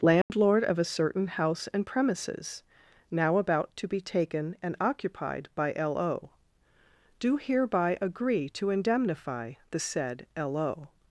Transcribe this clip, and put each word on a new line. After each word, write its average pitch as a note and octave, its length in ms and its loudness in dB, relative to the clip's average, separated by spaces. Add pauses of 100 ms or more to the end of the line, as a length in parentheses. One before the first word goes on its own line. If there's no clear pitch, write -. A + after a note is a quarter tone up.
landlord G3+ 600 6
of E3+ 160 0
a E3+ 60 2
certain F#3 420 0
house E3 460 -2
and G3+ 120 0
premises - 760 -2 (460)
now E3 280 2
about E3+ 380 0
to - 120 -6
be G3 140 -2
taken D#3+ 600 -2
and E3+ 180 -4
occupied D3 760 -4
by D3+ 220 -2
L D3+ 240 -2
O, E3+ 320 -4 (880)
do B3+ 180 2
hereby G#3+ 640 2
agree G3 480 -2
to G3 220 -2
indemnify F#3 800 0 (160)
the E3 100 -4
said B2+ 460 -4 (100)
L D3 220 -2
O. D3+ 300 -2 (240)